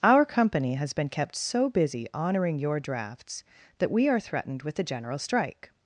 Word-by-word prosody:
"Our 260 +7 +9
company 210 - +2
has 140 -1 -3
been 150 -2 -1
kept 145 +1 -3
so 255 +3 +1
busy 145 - 0
honoring 175 0 0
your 150 +1 -1
drafts 125 -4 -7 0.3
that - - +1
we 240 +7 +4
are 245 -4 +4
threatened 135 -8 -5
with 150 +3 -6
a - - +2
general 130 -3 -5
strike. 245 - -2
150 Hz, 185 wpm, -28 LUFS, 135-215 Hz, 0.3 s, Our